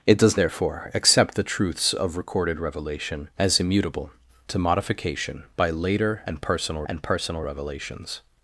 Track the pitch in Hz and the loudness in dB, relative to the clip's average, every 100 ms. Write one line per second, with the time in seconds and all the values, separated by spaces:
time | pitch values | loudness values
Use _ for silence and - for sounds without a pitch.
0 | - 107 110 101 85 - 82 76 - 92 | 6 6 6 6 0 2 -2 -2 -4 2
1 | - - 101 - - - 92 78 - - | 4 6 4 0 -4 0 0 0 -2 0
2 | 90 85 - 101 85 80 82 76 76 76 | -2 -4 -2 -2 0 -2 -4 -4 -8 -6
3 | - 78 73 - 98 - 90 98 85 76 | -6 -8 -10 0 2 4 4 4 2 -4
4 | 76 - _ _ - 95 87 90 - 107 | -10 -16 _ _ -4 0 4 2 2 -4
5 | 87 69 - 71 - - 85 80 90 101 | -2 -4 -6 -8 -10 0 0 2 0 2
6 | 107 110 - 80 - 85 - 80 73 82 | 0 -2 -6 -6 -2 -2 -2 -6 -6 -8
7 | - 92 - 82 71 69 71 69 - - | -2 -2 -2 -4 -6 -6 -8 -8 -10 -12
8 | 85 - _ _ | -12 -14 _ _